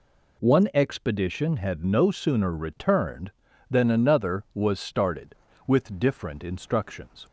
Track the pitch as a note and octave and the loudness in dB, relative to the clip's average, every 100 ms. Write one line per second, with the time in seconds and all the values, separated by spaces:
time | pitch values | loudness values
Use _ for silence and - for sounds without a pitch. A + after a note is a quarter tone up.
0 | _ _ _ _ A#2 D3+ G#3 C#3+ C#3 - | _ _ _ _ 4 4 4 2 0 -2
1 | B2+ G#2 F#2 - D3+ C#3 G2 E2 F2+ G#2 | -4 -2 -2 -2 -2 -2 -4 -2 0 2
2 | F#3 - - B2 F#2 D#2+ D#2+ - - G3 | 2 0 -2 0 0 -2 -6 -4 0 0
3 | F2 - F#2 _ _ _ _ B2 A#2+ A#2 | 0 -8 -14 _ _ _ _ 2 2 2
4 | A#2+ D3+ F#2+ F#2+ - G#2 G#2 G2 - - | 4 2 0 -4 -6 -2 0 0 -4 -2
5 | F#2+ D2 A#1+ - _ _ - C3 - F#2 | -2 -2 -12 -20 _ _ 0 0 0 -2
6 | B2 - E2+ D2 E2+ F2+ - A2+ - - | -2 -2 -12 -10 -8 -10 -2 -4 -4 -14
7 | C2 - - | -18 -20 -20